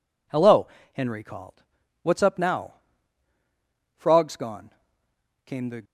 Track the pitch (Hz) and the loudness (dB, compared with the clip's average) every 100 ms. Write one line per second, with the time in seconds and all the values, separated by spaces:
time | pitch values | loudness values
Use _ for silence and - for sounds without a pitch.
0 | _ _ _ 147 196 139 - - _ - | _ _ _ 2 6 4 2 -20 _ -8
1 | 123 110 110 104 92 _ _ _ _ _ | -8 -8 -14 -18 -18 _ _ _ _ _
2 | 160 175 196 190 180 139 - _ _ _ | -4 0 0 0 -4 -4 -8 _ _ _
3 | _ _ _ _ _ _ _ _ _ _ | _ _ _ _ _ _ _ _ _ _
4 | 170 165 156 - 120 101 104 _ _ _ | 2 2 2 -8 -12 -12 -20 _ _ _
5 | _ _ _ _ _ 135 123 117 104 | _ _ _ _ _ -10 -8 -10 -16